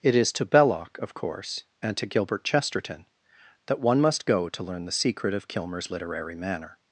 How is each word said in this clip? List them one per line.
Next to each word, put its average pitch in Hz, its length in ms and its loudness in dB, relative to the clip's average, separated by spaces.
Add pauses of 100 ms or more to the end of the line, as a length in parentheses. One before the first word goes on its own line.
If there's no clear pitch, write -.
It 131 140 4
is 117 180 4
to - 120 -2
Belloc, 107 520 4
of - 160 -8
course, - 500 -8 (180)
and 107 160 -4
to - 80 -4
Gilbert 101 380 -2
Chesterton, 92 640 -2 (600)
that 139 140 -2
one 120 200 4
must 151 240 2
go 92 240 2
to - 160 -8
learn 90 220 -6
the 87 60 -8
secret 107 420 0
of 101 140 -6
Kilmer's 90 440 -6
literary 82 460 -6
manner. 85 420 -8 (140)